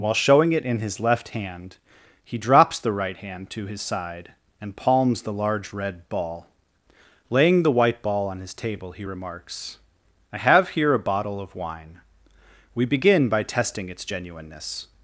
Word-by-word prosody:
While 110 +1 0
showing 145 +7 +6
it 160 -5 0
in 120 -2 -2
his 105 -3 -6
left 120 +2 +1
hand, 95 -4 -10 0.5
he 120 - -7
drops 130 +8 +6
the 115 - -1
right 95 -2 -4
hand 95 0 -13
to 110 -3 -8
his 105 0 -8
side, 85 0 -7 0.3
and 100 -2 -11
palms 130 -2 +2
the 110 - -7
large 105 -1 -3
red 100 -4 -8
ball. 85 +1 -6 0.8
Laying 165 +9 +5
the 160 - +3
white 120 -3 +3
ball 100 -2 -2
on 95 -1 -8
his 95 0 -12
table, 100 -6 -8
he 105 - -12
remarks," 90 -9 -10 0.5
I - - -7
have 185 +1 +6
here 150 -3 +2
a 125 - +2
bottle 100 0 -3
of 95 - -14
wine. 80 +1 -11 0.7
We 120 +1 0
begin 145 +2 +4
by 110 -1 +1
testing 105 -6 -3
its 90 - -11
genuineness." 80 -5 -9
105 Hz, 170 wpm, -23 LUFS, 90-120 Hz, 0.8 s, showing